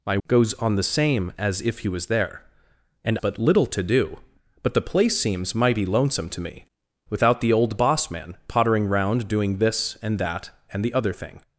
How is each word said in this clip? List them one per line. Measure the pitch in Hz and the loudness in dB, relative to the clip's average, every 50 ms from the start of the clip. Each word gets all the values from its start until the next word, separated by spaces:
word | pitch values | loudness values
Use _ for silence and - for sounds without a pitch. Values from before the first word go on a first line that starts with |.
| _ | _
My | 101 98 101 - | -2 -2 -2 0
goes | - 123 120 117 104 - | 4 4 4 4 4 0
on | - 113 113 104 | -2 -2 0 0
the | 98 92 | 0 0
same | - - 151 151 151 139 110 90 90 - | -2 0 0 2 2 2 0 -2 -4 -6
as | - 104 104 95 98 | -4 -4 -2 -2 -2
if | - 117 113 - | -4 -4 -4 -2
he | - | -4
was | 104 90 90 87 | -4 -4 -4 -4
there, | - 113 113 95 - - - _ - _ _ _ _ _ _ _ _ _ _ _ | -2 -2 -2 -2 -2 -6 -16 _ -20 _ _ _ _ _ _ _ _ _ _ _
and | 113 110 | -4 -2
but | 107 - 101 101 - | 0 -2 -4 -2 2
little | 110 139 190 208 143 | 2 4 4 4 2
to | - - 104 90 | 2 -2 -4 -2
do, | 87 113 131 98 76 - - - _ _ _ _ _ _ _ - | 0 2 0 0 -2 -6 -16 -18 _ _ _ _ _ _ _ -4
but | - - | 0 0
the | 113 | 0
place | - - - 180 220 233 - - | -2 0 0 2 2 2 0 -2
seems | - 113 95 90 92 - - | -2 -2 -2 -2 -4 -4 -2
mighty | 113 120 127 120 110 98 | 0 2 2 2 0 0
lonesome | 92 95 117 139 139 - - 85 87 | 0 2 2 2 2 0 -4 -6 -6
to | - - | -8 -8
me | 87 80 - - - _ _ _ _ _ _ _ _ - | -8 -10 -10 -14 -20 _ _ _ _ _ _ _ _ -8
without | 113 104 117 117 123 - | -2 2 4 2 4 2
the | - 113 110 | 2 4 4
old | 110 120 113 107 | 4 4 2 2
boss | 101 120 131 156 156 - - | 0 2 2 2 0 -2 -6
man | 87 80 76 80 90 - _ | -8 -12 -12 -14 -16 -14 _
pottering | - - 120 117 113 113 107 104 | -2 0 2 4 4 4 2 2
'round | 98 98 101 95 98 113 123 110 | 2 2 2 2 2 0 -2 -2
doing | 101 107 107 104 98 98 | -2 0 0 0 0 2
this | 95 110 113 110 - - - - - | 2 2 2 2 -2 -6 -8 -8 -8
and | - 107 110 95 | -4 -4 -2 -2
that | 95 85 85 90 - - _ _ _ _ | -2 -4 -4 -8 -10 -14 _ _ _ _
and | - 98 104 | -6 -4 -2
the | 120 - | 0 0
other | - 110 101 | 0 -2 -2
thing. | 85 - 85 73 - - _ _ _ | -4 -4 -12 -14 -14 -20 _ _ _